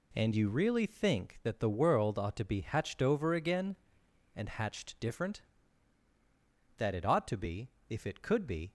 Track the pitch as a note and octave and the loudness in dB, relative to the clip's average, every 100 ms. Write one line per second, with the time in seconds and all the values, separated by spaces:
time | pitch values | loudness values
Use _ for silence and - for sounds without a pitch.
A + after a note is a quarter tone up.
0 | _ - A2 G#2+ G#2 A#2 G#3+ A#3+ G#3+ - | _ 0 2 4 2 4 2 2 -2 0
1 | G#3 A2+ - - A#2 - A2+ G#2 E3 B2+ | 2 2 -2 -6 -6 0 0 4 4 6
2 | G#2+ G2+ G2+ - G#2 G2+ - D3+ - - | 2 0 -2 -4 -2 -2 0 -2 -2 0
3 | C3+ D3 D#3 E3+ D#3+ F3+ F#3+ F#3+ _ _ | 2 2 2 0 0 -2 -2 -8 _ _
4 | _ _ _ - G2+ - G#2+ - - - | _ _ _ -8 -8 -4 -4 -4 -14 -6
5 | A2+ - F#3 G#3 _ _ _ _ _ _ | -6 -4 -6 -6 _ _ _ _ _ _
6 | _ _ _ _ _ _ _ - G#2+ F2+ | _ _ _ _ _ _ _ -2 -2 0
7 | F#2+ F3+ - A2 F2 F2 C3 _ _ A2 | 2 2 0 -6 -4 -6 -10 _ _ -8
8 | G#2 - - A3+ D#3 E2 F2 | -8 -10 -2 0 0 -6 -4